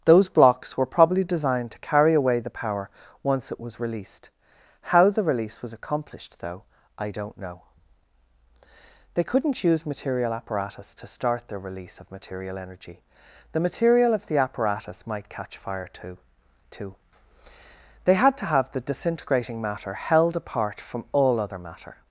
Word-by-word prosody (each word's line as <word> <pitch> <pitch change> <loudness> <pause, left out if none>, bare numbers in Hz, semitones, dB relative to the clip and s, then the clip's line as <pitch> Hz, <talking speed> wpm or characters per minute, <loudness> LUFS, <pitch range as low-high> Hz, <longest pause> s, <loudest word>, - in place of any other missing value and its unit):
Those 180 +4 +9
blocks 125 -5 +5
were 130 - +2
probably 175 +7 +5
designed 135 -9 -1
to - - -10
carry 150 +2 +5
away 130 -5 +3
the 120 - -8
power 100 -3 -5 0.3
once 135 -3 -1
it - - -7
was 115 -1 -10
released. 115 -4 -6 0.5
How 180 +3 +7
the 215 - 0
release 120 - -2
was 120 -2 -7
accomplished, 150 +6 -7
though, 90 +4 -9 0.3
I 105 -1 -5
don't 105 +1 -8
know. 90 -2 -11 1.5
They 175 - +1
couldn't 265 - 0
use 165 -2 +3
material 130 -5 -2
apparatus 105 -4 -6
to - - -7
start 120 -1 -1
their 100 - -7
release 95 -1 -9
of - - -20
material 95 0 -8
energy; 90 -2 -13 0.5
the 160 - -1
material 235 +7 +4
of 215 -3 -1
the 150 - -1
apparatus 110 -8 -1
might 105 -2 -7
'catch - - -10
fire' 95 -2 -8
too 90 0 -13 0.5
too. 95 -1 -9 1.1
They 185 - +7
had 265 +7 +5
to - - -2
have 135 -3 +1
the 130 - -4
disintegrating 130 -4 -2
matter 105 -2 -5
held 165 - +3
apart 110 -10 -3
from 120 -1 -9
all 130 -4 +4
other 100 -3 -5
matter. 85 -2 -15
120 Hz, 155 wpm, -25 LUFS, 100-160 Hz, 1.5 s, Those